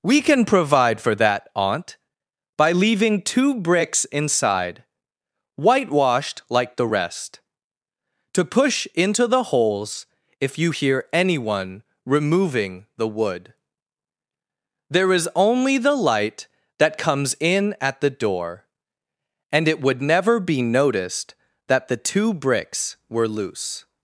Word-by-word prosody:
"We 265 Hz, -, +4 dB
can 270 Hz, -4 st, +4 dB
provide 145 Hz, -, +3 dB
for 110 Hz, -, 0 dB
that, 105 Hz, -1 st, +1 dB
aunt, 100 Hz, 0 st, -3 dB, 0.6 s
by 155 Hz, +2 st, +5 dB
leaving 210 Hz, +3 st, +2 dB
two 260 Hz, +8 st, +1 dB
bricks 175 Hz, -5 st, +1 dB
inside, 100 Hz, -, -1 dB, 0.7 s
whitewashed 145 Hz, -, +2 dB
like 125 Hz, +1 st, -1 dB
the 120 Hz, -, 0 dB
rest, 110 Hz, -6 st, -4 dB, 0.9 s
to 185 Hz, -, +2 dB
push 255 Hz, -, +1 dB
into 210 Hz, +8 st, +2 dB
the 255 Hz, +1 st, +2 dB
holes 105 Hz, -, -2 dB, 0.3 s
if 135 Hz, +2 st, -4 dB
you 165 Hz, +1 st, +1 dB
hear 135 Hz, -3 st, -1 dB
anyone 110 Hz, -, -1 dB, 0.2 s
removing 145 Hz, -, 0 dB
the 110 Hz, -, -2 dB
wood. 100 Hz, -5 st, -5 dB, 1.4 s
There 185 Hz, +1 st, +3 dB
is 170 Hz, -2 st, +1 dB
only 250 Hz, +9 st, +3 dB
the 285 Hz, +3 st, +2 dB
light 105 Hz, -, -1 dB, 0.3 s
that 155 Hz, +1 st, +2 dB
comes 140 Hz, -4 st, 0 dB
in 195 Hz, +5 st, +1 dB
at 135 Hz, 0 st, -3 dB
the 145 Hz, -, +2 dB
door, 90 Hz, -10 st, -5 dB, 0.9 s
and 155 Hz, +1 st, +3 dB
it 155 Hz, -, 0 dB
would 135 Hz, -2 st, 0 dB
never 190 Hz, +11 st, +3 dB
be 160 Hz, -8 st, -1 dB
noticed 120 Hz, -6 st, -1 dB, 0.3 s
that 130 Hz, 0 st, +2 dB
the 125 Hz, -, -2 dB
two 205 Hz, -, 0 dB
bricks 135 Hz, -8 st, -2 dB
were 115 Hz, 0 st, -1 dB
loose." 105 Hz, -2 st, -7 dB
145 Hz, 125 wpm, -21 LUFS, 115-190 Hz, 1.4 s, by